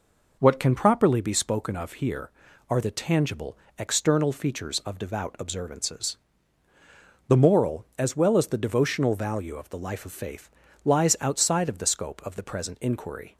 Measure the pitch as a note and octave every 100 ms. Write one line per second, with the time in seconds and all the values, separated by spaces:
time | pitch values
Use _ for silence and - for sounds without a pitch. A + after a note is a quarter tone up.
0 | _ _ _ _ C3 C3 C3+ B2+ G3+ A#3
1 | F3+ A#2+ G#2 G2+ - G#2+ - F#2 E2+ -
2 | C3 C#2 - _ - _ _ B2 A2 -
3 | - E3 D3 E2 D2 - _ - A2 -
4 | D#3 D3+ D3 C3+ D3 B2+ D#2 - - F#2+
5 | G2 G#2 F2+ - F2+ F#2 F2 C#2+ - -
6 | - - _ _ _ _ _ _ _ -
7 | _ _ - C3 D3 F#3+ G2 D#2+ - -
8 | C3 D3 F3 G#3+ - A#2+ A2 A#2+ C#3+ -
9 | C3 G#2 G#2+ G#2+ E2+ D2 - F2+ F#2 G2+
10 | F#2 - F2+ C#2+ - _ _ _ C#3+ C#3+
11 | E3 - C3+ C#3+ - E3+ - F#2 F2+ -
12 | D#2 - G2 F#2+ F#2+ F#2+ E2+ F2+ B2 A#2+
13 | E2+ C2 -